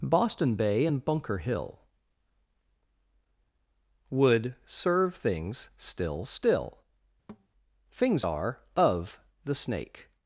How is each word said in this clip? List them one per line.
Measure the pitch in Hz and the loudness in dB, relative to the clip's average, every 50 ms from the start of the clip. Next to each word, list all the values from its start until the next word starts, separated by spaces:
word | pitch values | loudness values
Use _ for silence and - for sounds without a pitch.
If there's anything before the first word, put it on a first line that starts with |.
| - | 2
Boston | 135 160 165 226 220 - - 160 131 110 | 2 2 4 4 2 0 0 0 0 2
Bay | 101 110 104 104 110 147 | 2 2 2 2 2 2
and | 165 147 131 - | 2 0 0 0
Bunker | - 156 160 - - 104 90 | 0 -2 -2 -2 -4 -6 -4
Hill | 73 123 120 87 60 50 - _ _ _ _ _ _ _ _ _ _ _ _ _ _ _ _ _ _ _ _ _ _ _ _ _ _ _ _ _ _ _ _ _ _ _ _ _ _ _ _ _ _ _ _ _ _ _ | -2 -2 -2 -2 -4 -8 -12 _ _ _ _ _ _ _ _ _ _ _ _ _ _ _ _ _ _ _ _ _ _ _ _ _ _ _ _ _ _ _ _ _ _ _ _ _ _ _ _ _ _ _ _ _ _ _
Would | 135 131 139 131 117 117 113 123 127 _ _ | 2 4 6 6 6 4 2 -4 -8 _ _
serve | - - - - 175 175 185 190 185 175 | -14 -12 -2 0 2 2 2 2 0 -2
things | - - 117 90 80 80 92 120 - - - _ | -2 -2 -2 0 0 -4 -6 -8 -8 -12 -16 _
still | - - - - - 90 80 73 76 - | -14 -12 -12 -6 -4 -4 -4 -4 -6 -8
still; | - - - - 240 180 90 62 58 - _ _ _ _ _ _ _ _ _ _ - - _ _ _ _ _ _ _ _ _ _ _ | -8 -10 0 2 2 2 2 -2 -8 -14 _ _ _ _ _ _ _ _ _ _ -20 -20 _ _ _ _ _ _ _ _ _ _ _
Things | _ - 247 262 214 139 | _ 0 0 2 2 0
are | 95 87 78 76 85 113 135 - _ _ _ | 0 -2 -2 -2 -4 -4 -6 -8 _ _ _
of | 185 180 135 92 87 85 92 - - _ _ _ _ _ | 4 4 4 4 0 -4 -8 -12 -20 _ _ _ _ _
the | 135 143 | -6 -6
snake. | - - - 110 80 - - - - - _ _ _ _ | -4 -4 -4 -4 -4 -6 -10 -14 -20 -20 _ _ _ _